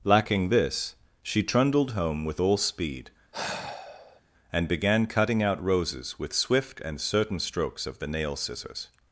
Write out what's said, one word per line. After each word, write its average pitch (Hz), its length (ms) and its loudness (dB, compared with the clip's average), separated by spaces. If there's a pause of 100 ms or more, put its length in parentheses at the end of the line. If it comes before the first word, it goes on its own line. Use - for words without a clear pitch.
Lacking 101 460 4
this, 98 460 0 (260)
she - 220 0
trundled 135 480 2
home 80 340 -2
with 78 160 -2
all 98 160 4
speed, 71 540 -4 (1400)
and 85 160 0
began 101 380 2
cutting 110 360 2
out 98 220 0
roses 87 540 0
with 78 160 -6
swift - 480 0
and 76 180 -6
certain 104 400 0
strokes - 460 -4
of 65 120 -8
the 73 100 -6
nail 76 280 -2
scissors. - 520 -10 (240)